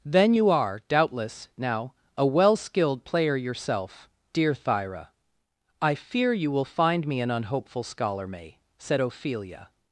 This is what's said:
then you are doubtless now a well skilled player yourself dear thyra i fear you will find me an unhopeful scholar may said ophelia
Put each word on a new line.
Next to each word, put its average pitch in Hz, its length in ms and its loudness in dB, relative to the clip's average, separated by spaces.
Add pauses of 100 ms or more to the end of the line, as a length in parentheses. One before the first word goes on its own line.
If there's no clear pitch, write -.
then 185 300 4
you 220 180 6
are 110 380 2
doubtless 123 680 0
now 120 360 -4 (240)
a 143 80 2
well 180 300 6
skilled 147 500 -2
player 160 300 0
yourself 123 760 -6 (240)
dear 156 200 2
thyra 98 560 -4 (720)
i 151 140 2
fear 247 380 -2
you 165 180 -2
will 139 140 0
find 165 420 0
me 135 140 -2
an 120 100 -2
unhopeful 117 520 -4
scholar 98 440 -6
may 85 320 -16 (180)
said 139 240 -2
ophelia 107 680 -6 (220)